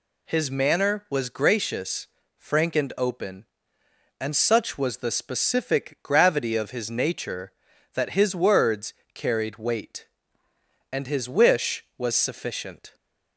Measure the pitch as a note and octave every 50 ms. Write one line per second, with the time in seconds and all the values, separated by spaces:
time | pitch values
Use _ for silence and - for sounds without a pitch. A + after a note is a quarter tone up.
0 | _ _ _ _ _ - - D#3+ D#3 C3+ C3+ C3+ C3+ C#3+ D#3+ F3+ G3 G3+ G#3 G#3
1 | _ _ C#3 C#3 B2+ B2 _ - C3+ E3+ G#3+ G#3+ - - A#2 G2+ F#2 - - -
2 | - _ _ _ _ _ _ _ _ - D3 D3+ E3 E3+ D3+ D#3 C#3+ C3 - -
3 | B2+ B2+ A#2+ _ G#2 F#2+ F#2+ F#2+ - _ _ _ _ _ _ _ _ _ _ _
4 | _ _ _ _ C3 D3 D3 - - - A3 A#3 G#3+ - - - C#3 C3 - -
5 | - A#2 - - - - B2+ - - - - B3 - - E3+ C#3+ - - - _
6 | _ - C#3+ D3 F3 F#3 D#3 D3 A#2+ A2+ A2 A2 G#2+ G2+ B2 B2 G#2+ - A#2 A#2+
7 | C3+ E3 F3 - - - F#2 F2+ F#2 - _ _ _ _ _ _ _ _ _ -
8 | B2 B2 - F#3+ G#3 F#3+ - E3+ E3+ G#3 G#3 E3+ C3 A#2 A2 G#2 - - _ _
9 | _ _ _ - - B2+ A#2 A2 A2 A2 G#2+ - A2 A#2+ A#2+ A2 F2 _ - -
10 | - _ _ _ _ _ _ _ _ _ _ _ _ _ _ _ _ _ - C3+
11 | C#3 C3+ D3 C3+ A2+ B2 C3 F#3 A#3+ G#3 C3+ B2 - - - - _ _ _ -
12 | B2 A#2+ A#2 - - - A#2 - - B2 - - - G2 F2 F2 - - _ _
13 | _ _ _ _ _ _ _